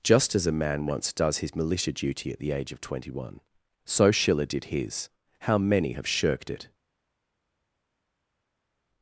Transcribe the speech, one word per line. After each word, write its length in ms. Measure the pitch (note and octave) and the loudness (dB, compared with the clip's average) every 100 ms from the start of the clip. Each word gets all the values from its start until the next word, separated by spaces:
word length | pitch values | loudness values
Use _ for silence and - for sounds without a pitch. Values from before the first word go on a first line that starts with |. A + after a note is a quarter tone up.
Just 300 | - A#2 - | 6 4 6
as 140 | G2+ E2+ | 0 0
a 40 | |
man 360 | D#2 D#2 C#2+ D2 | 0 -2 -2 -2
once 260 | C#2+ - | -4 -4
does 260 | - D#2+ D2 | 0 0 0
his 160 | D#2 | -6
militia 360 | D#2+ D#2+ F2+ - | -4 -2 -2 -4
duty 400 | C#2 C#2 C2+ C#2+ | -4 -4 -4 -8
at 80 | A#1+ | -6
the 120 | D2 | -4
age 200 | C#2+ C2 | -4 -6
of 100 | B1+ | -12
twenty 300 | - C2 C2 | -8 -8 -6
one, 280 | C2 A#1+ G1+ _ _ _ _ | -10 -10 -14 _ _ _ _
so 240 | - - G2+ | -6 6 6
Schiller 380 | G#2+ - D#2 C#2+ | 6 2 2 0
did 180 | C#2 | -4
his. 440 | - D2 A1 - - _ _ _ | -4 -4 -4 -8 -12 _ _ _
How 180 | - G#2+ | 0 2
many 340 | G2 G2+ D2 | 4 2 0
have 160 | B1 - | -4 -4
shirked 420 | - D#2+ C2 - | 0 0 0 -6
it! 200 | - - _ _ _ _ _ _ _ _ _ _ _ _ _ _ _ _ _ _ _ _ _ _ _ | -10 -12 _ _ _ _ _ _ _ _ _ _ _ _ _ _ _ _ _ _ _ _ _ _ _